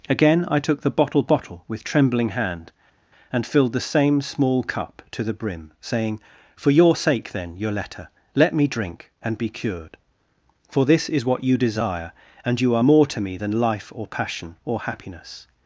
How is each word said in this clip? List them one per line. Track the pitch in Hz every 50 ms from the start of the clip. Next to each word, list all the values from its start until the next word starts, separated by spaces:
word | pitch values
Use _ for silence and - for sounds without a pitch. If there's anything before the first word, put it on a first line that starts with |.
| - -
Again | 135 - 151 151 160 175 175
I | - 147 147
took | 143 - 151 -
the | - 143
bottle | - - 147 139 - 147 120
bottle | - 156 139 - - 90 87 _
with | - 113 104 -
trembling | - - 151 139 127 117 120 117 107
hand, | 92 123 113 95 87 85 82 - _ _ _ _ _ _ _ _ _ _ _ _
and | - 123 113
filled | - - 147 135 120 113
the | 123
same | - - - 156 143 143 143 143
small | 139 - - - 139 131 131 127 120
cup | - - - 82 - _ - - _ -
to | - 110
the | 107 107
brim, | - 117 104 90 82 80 78 _ _
saying: | - - 131 113 110 110 107 107 _ - - _ _ _ _
"For | - - 147
your | 143 151 175 170 156
sake | - - 160 135 110 - -
then, | - 101 87 85 85
Yoletta, | 90 104 107 104 101 92 - - - 85 - _ _ _ _ _
let | 135 151 175 -
me | 156 147
drink, | 139 - 117 104 87 82 _ - _ _ _ -
and | 113 110
be | - 117 107
cured; | - - - 117 95 85 80 80 - _ _ _ _ _ _ _ _ _ _ _ _ _ _ _
for | - 139 135
this | 127 160 156 - -
is | 160 143 117
what | 127 127 - 135
you | 131 131
desire, | 117 123 113 104 110 120 101 90 85 82 - _ _ - - _ - -
and | 123 123 117
you | 127 123 117
are | 113
more | 120 139 151 156 147
to | 143 - 117
me | 101 95 92
than | 90 104 101 107 113
life | 120 113 110 101 - - -
or | - 107
passion | - - - 113 - - - - 85 87 _ _
or | - 117 107
happiness. | - - - - - - 90 85 - - - - - _ _ _ _